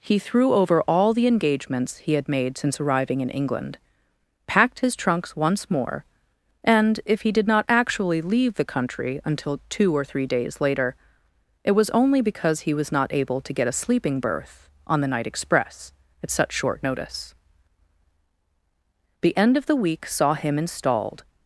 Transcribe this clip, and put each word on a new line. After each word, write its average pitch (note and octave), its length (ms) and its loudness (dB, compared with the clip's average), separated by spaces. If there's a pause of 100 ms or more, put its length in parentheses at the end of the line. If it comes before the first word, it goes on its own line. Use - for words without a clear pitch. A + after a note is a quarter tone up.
He G#3 160 0
threw B3 340 2
over F3+ 300 4
all F#3+ 320 2
the A#3+ 140 0
engagements C#3+ 680 -2
he - 160 -2
had C#3+ 140 -2
made C3 300 -2
since D3 240 -2
arriving C3+ 400 0
in B2+ 80 -4
England; C#3 480 -4 (680)
packed A#3 320 4
his B3+ 160 0
trunks - 400 -2
once D#3+ 340 0
more; D3+ 360 -2 (580)
and, A3 420 4
if G#3+ 180 0
he G#3+ 100 0
did G#3+ 140 2
not G#3+ 200 2
actually G#3 540 0
leave A3+ 320 0
the D3+ 100 -4
country B2+ 600 -4
until D3 420 -4
two F#3+ 260 2
or C#3+ 120 0
three C#3 200 -4
days B2+ 360 -4
later, C3+ 340 0 (720)
it G3+ 60 2
was G#3 180 4
only C4+ 320 4
because E3+ 400 0
he D#3 120 -2
was D3 200 -2
not C#3 200 0
able C3+ 280 -2
to - 120 -10
get B2+ 140 0
a A#2+ 80 -4
sleeping D#3 460 -2
berth - 480 -6 (180)
on D3+ 140 2
the C#3 60 0
night A#2+ 200 -4
express - 640 -2 (320)
at - 80 -10
such - 240 -2
short - 300 -2
notice. - 500 -8 (1900)
The E3+ 140 2
end A#3 220 4
of C#4 80 -2
the D4+ 100 2
week F3 300 -2
saw D3+ 300 0
him D3 240 -2
installed B2 640 -2 (220)